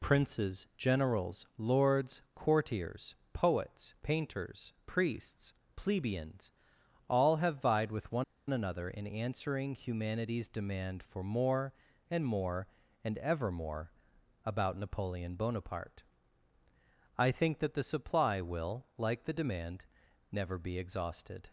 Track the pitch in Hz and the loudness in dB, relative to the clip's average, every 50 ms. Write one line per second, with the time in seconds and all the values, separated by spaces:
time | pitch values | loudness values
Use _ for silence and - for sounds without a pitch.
0 | - - 143 139 143 - - - 104 95 95 - - _ _ - - 127 127 139 | 4 6 4 4 4 2 0 0 0 -2 -2 -6 -10 _ _ -2 2 2 4 4
1 | 135 127 117 101 87 90 95 - - - _ - 107 113 127 135 139 139 135 135 | 4 2 2 2 0 -2 -6 -8 -12 -12 _ -4 2 4 4 6 6 6 4 4
2 | 135 131 - - - _ _ - - 156 156 156 147 - 120 98 85 - - - | 0 -2 -8 -12 -12 _ _ -2 2 4 4 4 4 2 -2 -2 -2 -4 -8 -10
3 | - - - _ _ _ _ - - 175 151 107 - - _ - - - - _ | -12 -12 -12 _ _ _ _ 2 4 4 4 4 0 -4 _ -12 -12 -12 -12 _
4 | - - 151 160 156 - - 101 87 - - - - - _ _ _ - - 180 | -2 -2 -2 -2 -2 -4 -6 -6 -6 -6 -8 -12 -12 -12 _ _ _ -2 0 2
5 | 185 156 107 - - - - - - - _ _ _ _ _ - - 196 208 190 | 2 2 0 -4 -8 -12 -12 -12 -14 -14 _ _ _ _ _ -4 -2 0 0 2
6 | 135 117 98 85 78 78 - - - - _ _ _ _ _ _ _ _ _ _ | 0 0 -2 -2 -4 -8 -12 -14 -16 -18 _ _ _ _ _ _ _ _ _ _
7 | _ - 123 123 135 151 160 151 170 175 151 135 - 127 110 107 110 104 107 107 | _ 2 4 6 6 6 6 4 2 0 0 2 2 4 4 4 2 0 -2 -4
8 | - - 117 120 131 _ _ _ _ - 139 123 104 92 87 90 87 90 - 104 | -4 -2 -2 -2 -2 _ _ _ _ -2 0 0 0 -2 -2 -2 -4 -4 -6 -6
9 | 101 104 104 110 113 127 131 - - 147 139 135 135 139 135 - - 127 117 110 | -8 -6 -4 -4 -4 -2 -4 -4 -4 -2 -2 -2 -2 -4 -6 -6 -4 -4 -2 0
10 | 110 107 110 113 113 110 117 117 110 - - 113 101 101 98 95 95 95 92 92 | 0 0 0 0 0 0 -2 -2 -2 -2 -4 -4 -2 -2 -2 -2 -2 -4 -4 -6
11 | - - - 98 92 98 107 120 127 131 131 131 135 135 - _ _ _ _ _ | -10 -8 -6 -4 -2 0 0 2 2 4 2 2 0 -4 -8 _ _ _ _ _
12 | _ _ 170 170 156 127 110 98 92 90 90 92 95 - _ _ _ _ _ _ | _ _ -2 0 0 2 0 2 0 0 0 -2 -4 -6 _ _ _ _ _ _
13 | - 113 107 - - 143 170 151 127 101 90 85 80 78 76 76 80 - _ _ | -4 -4 -2 -2 0 0 0 2 0 -2 -2 -2 -4 -4 -4 -6 -6 -10 _ _
14 | _ _ _ - _ _ _ _ _ 110 101 110 98 95 87 95 101 98 - - | _ _ _ -20 _ _ _ _ _ -4 0 2 0 0 0 -2 -6 -4 -2 -2
15 | 98 92 90 90 87 87 90 87 110 117 120 104 - - 95 85 - - _ - | -2 -2 -2 -4 -4 -4 -2 -2 -2 0 0 -2 -4 -4 -8 -8 -8 -10 _ -20
16 | - _ _ _ _ _ _ _ _ _ _ _ _ _ _ _ _ _ _ _ | -20 _ _ _ _ _ _ _ _ _ _ _ _ _ _ _ _ _ _ _
17 | _ _ _ - 123 131 123 - 165 165 151 - 160 147 - 147 127 - - 147 | _ _ _ 2 2 2 4 4 2 2 2 0 -2 0 0 -2 -2 0 -2 -4
18 | - - - 165 147 117 101 95 87 85 87 82 82 87 104 127 - _ _ - | -2 2 4 4 4 4 4 2 0 -2 -2 -2 -2 -2 -4 -6 -10 _ _ -2
19 | 113 110 120 - - - 156 156 156 131 95 87 82 85 90 92 - - _ _ | 0 0 0 0 -2 -4 -2 0 0 0 -2 -2 -4 -6 -8 -10 -14 -20 _ _
20 | - _ _ _ _ _ - 101 98 85 95 90 82 90 90 90 90 90 - 95 | -20 _ _ _ _ _ -2 -2 -2 -2 -4 -4 -2 -2 -2 -2 -4 -2 -2 -2
21 | 85 85 82 - - - 95 95 - - | -2 -2 -4 -8 -10 -10 -12 -12 -12 -14